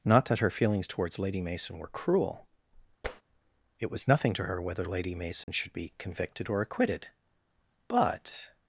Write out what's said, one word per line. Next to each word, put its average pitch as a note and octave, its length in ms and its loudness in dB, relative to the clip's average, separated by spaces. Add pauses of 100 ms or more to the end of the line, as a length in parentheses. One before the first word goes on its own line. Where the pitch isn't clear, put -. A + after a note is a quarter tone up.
Not A2+ 220 8
that A#2 140 0
her G#2+ 100 4
feelings G#2 380 2
towards - 320 -4
Lady F#2+ 220 -2
Mason F2 360 -2
were D#2+ 100 -12
cruel. - 600 0 (1300)
It - 120 -4
was - 180 0
nothing C3+ 260 6
to F2+ 100 -2
her F2+ 160 -4
whether F2 240 -4
Lady F2+ 300 -2
Mason F2 380 -2
should - 200 -2
be E2+ 260 -8
convicted F2+ 500 -6
or G2+ 120 0
acquitted. G#2+ 480 -2 (800)
But - 640 -2 (180)